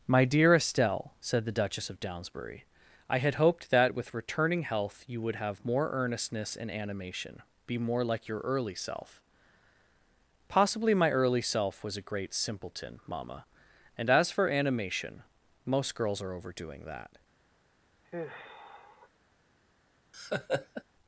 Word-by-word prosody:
"My 130 +1 +7
dear 155 +6 +8
Estelle," 160 - +2
said 120 -3 -1
the 115 - -3
Duchess 100 -2 -2
of 95 -2 -12
Downsbury, 90 -3 -9 0.4
"I 130 - +3
had 145 +2 +2
hoped 165 +3 +3
that 125 0 +6
with 120 0 -7
returning 160 +9 0
health 105 -7 -4
you 120 -3 -7
would 115 -1 -3
have 105 -3 -6
more 130 +6 +1
earnestness 120 -4 -3
and 110 -2 -8
animation 100 -3 -7 0.2
be 120 - -3
more 120 +1 0
like 115 -1 -2
your 110 -1 -5
early 130 -7 -2
self." - - -9 1.3
"Possibly 220 +3 +4
my 165 -5 +5
early 125 -2 +3
self 95 -3 -1
was 105 -1 -5
a - - -8
great 100 -1 -6
simpleton, - - -5
mamma, - - -10 0.5
and 115 +2 -2
as 175 +7 +7
for 195 -2 +3
animation, 130 - -1 0.4
most 135 +1 0
girls 105 -3 -2
are 95 -1 -7
overdoing 90 - -12
that. - - -13
120 Hz, 130 wpm, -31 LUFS, 105-135 Hz, 1.3 s, dear